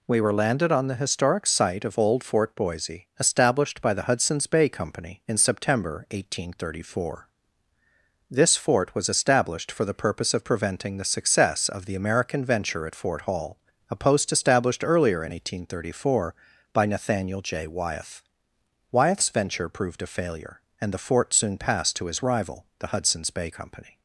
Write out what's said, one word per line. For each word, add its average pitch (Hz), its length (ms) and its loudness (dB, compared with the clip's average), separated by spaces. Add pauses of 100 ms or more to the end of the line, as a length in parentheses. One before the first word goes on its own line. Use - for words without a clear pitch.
We 117 140 4
were 107 120 2
landed 120 380 2
on 135 160 2
the 127 120 -4
historic 143 460 2
site 101 400 2
of 110 140 -2
old 113 240 4
Fort 110 320 0
Boise, 82 520 -4 (120)
established 127 640 4
by 110 120 2
the 98 100 -2
Hudson's 135 440 0
Bay 160 200 4
Company 87 600 -8
in 110 100 0
September, 92 760 0
eighteen 92 420 -8
thirty 82 400 -10
four. 85 340 -6 (1000)
This 160 260 4
fort 104 400 2
was 104 140 -2
established 104 640 0
for - 140 -2
the 98 80 -4
purpose - 400 -2
of 117 120 -2
preventing 98 520 -2
the 98 140 -4
success - 580 2
of 95 160 -8
the 95 100 -6
American 113 480 0
venture 104 440 -2
at 80 80 -10
Fort 82 260 -4
Hall, 80 360 -4 (320)
a 113 60 -4
post 143 360 2
established 123 520 2
earlier 127 400 2
in 82 80 -8
eighteen 87 380 -8
thirty 85 400 -8
four 101 280 0 (380)
by 107 140 4
Nathaniel 98 540 -2
J. 82 260 -6
Wyeth. 82 560 -8 (680)
Wyeth's 151 380 2
venture 95 400 -2
proved 90 320 -8
a 90 60 -6
failure, 85 540 -8 (200)
and 104 120 -4
the 95 120 -8
fort - 280 2
soon 101 240 2
passed 98 400 -2
to 90 100 -6
his 82 160 -6
rival, 120 440 -2 (120)
the - 100 -8
Hudson's 82 420 -2
Bay 85 200 -6
Company. - 460 -14 (100)